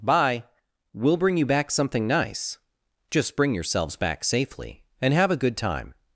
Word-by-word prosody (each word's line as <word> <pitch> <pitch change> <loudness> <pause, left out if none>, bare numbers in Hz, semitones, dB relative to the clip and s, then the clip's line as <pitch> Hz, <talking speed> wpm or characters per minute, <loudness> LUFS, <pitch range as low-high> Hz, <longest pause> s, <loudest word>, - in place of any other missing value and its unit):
"'Bye. 120 +1 +3 0.5
We'll 140 - +2
bring 185 0 +2
you 155 - +3
back 145 +2 +1
something 125 -6 0
nice." - - -1 0.5
"Just - - 0
bring 145 -2 +2
yourselves 85 -8 -2
back - - -3
safely, 125 +2 -2 0.2
and 130 +2 +3
have 185 +4 +4
a 180 - +2
good 125 -3 0
time." - - -4
135 Hz, 165 wpm, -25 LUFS, 120-150 Hz, 0.5 s, have